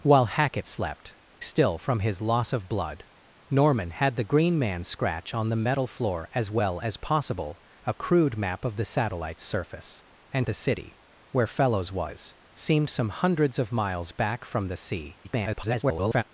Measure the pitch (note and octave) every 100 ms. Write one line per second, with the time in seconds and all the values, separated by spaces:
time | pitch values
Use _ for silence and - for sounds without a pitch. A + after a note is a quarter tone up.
0 | C#3+ C#3+ A#2 - D3 - - - F2 C#2+
1 | - - - - - - B2+ E2 - A#2
2 | G#2+ F#2 A2 A#2 A#2 B2 F#2 G#2+ E2 D2
3 | - - - - - C3+ D3+ B2 F2 -
4 | C#3 A#2+ G#2 D3 E3+ E3+ A#2 F2 F2+ -
5 | G#2+ E2 - A#2 A2 A2+ A2+ C#3 B2+ -
6 | A2+ E2+ E2 B2+ G#2 A2 G2+ F2 A2+ -
7 | - D3+ - F#2 D2+ D2+ - - - -
8 | - F3 D3+ G#2+ G2 F#2 B2+ G#2 A2+ -
9 | A2 F2+ D#2+ E2 - G2+ E2 D#2 - -
10 | - - - C3+ A2+ G#2+ - A#2 - -
11 | - - - C3 A2+ - C3+ G#2 F2+ F#2+
12 | D#2 - - - - - - D#3 D3 -
13 | A2 - F3+ D#3+ D3 C3+ A2+ A#2 G2+ F2+
14 | F2 - G#2+ A#2+ - A2+ F#2+ F2+ - F#2+
15 | D2 - - A#2+ G#2 G#2 G#2 B2 C3+ E2
16 | A2 A#2+ -